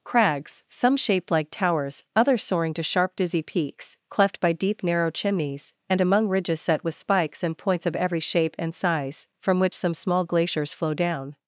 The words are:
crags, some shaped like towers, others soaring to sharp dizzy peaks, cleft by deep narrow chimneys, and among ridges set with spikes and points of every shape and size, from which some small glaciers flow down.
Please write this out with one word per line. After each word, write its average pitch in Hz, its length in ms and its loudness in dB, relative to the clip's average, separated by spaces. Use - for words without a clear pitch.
crags, 165 640 0
some 262 280 2
shaped 190 340 0
like 156 180 2
towers, 156 540 -2
others 247 280 4
soaring 165 300 0
to 160 100 -4
sharp 185 320 0
dizzy 175 260 0
peaks, - 560 -4
cleft - 300 2
by 170 140 2
deep 190 300 0
narrow 170 280 0
chimneys, 160 640 -4
and 185 120 2
among 196 260 4
ridges 185 340 0
set - 240 0
with 165 120 -4
spikes - 480 -2
and 165 140 -2
points 185 280 -2
of 156 100 0
every 170 260 -2
shape 160 360 0
and 165 160 -4
size, 147 540 -4
from 185 180 2
which 185 160 2
some 170 200 -2
small 180 300 -2
glaciers 170 500 -2
flow 156 200 -4
down. 147 440 -4